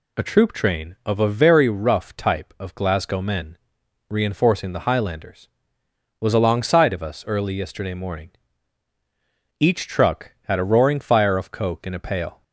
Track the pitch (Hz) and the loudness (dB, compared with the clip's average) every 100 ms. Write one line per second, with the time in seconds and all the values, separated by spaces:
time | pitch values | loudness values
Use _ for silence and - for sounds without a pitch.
0 | _ - - - 226 - 101 82 80 - | _ -8 2 2 2 0 -2 -2 -8 -10
1 | - 101 107 104 156 160 131 101 113 101 | -6 0 0 4 6 6 4 0 0 0
2 | - - 110 80 - _ 95 - 98 98 | -4 -4 -2 -2 -8 _ -14 -4 0 0
3 | - 95 95 98 80 82 _ _ _ _ | -2 -6 -4 -6 -8 -18 _ _ _ _
4 | _ 107 104 - 120 104 95 87 - 127 | _ -2 -2 2 2 2 -4 -6 -2 -2
5 | 101 80 - - _ _ _ _ _ _ | -2 -8 -14 -20 _ _ _ _ _ _
6 | _ _ 110 113 113 120 - 165 147 90 | _ _ 0 4 4 2 2 2 2 0
7 | 80 - - 104 101 95 95 - 95 90 | -10 -10 -6 -4 -4 -6 -8 -6 -8 -6
8 | 92 78 80 _ _ _ _ _ _ _ | -8 -10 -12 _ _ _ _ _ _ _
9 | _ _ _ _ _ _ 156 185 - - | _ _ _ _ _ _ 0 0 -6 2
10 | 104 80 - _ - 92 95 113 131 147 | 2 0 -14 _ -4 -2 2 4 4 0
11 | - 117 104 95 - - 98 85 92 90 | 0 2 4 0 -4 -6 -6 -6 -8 -10
12 | - 95 82 - _ | -6 -6 -6 -10 _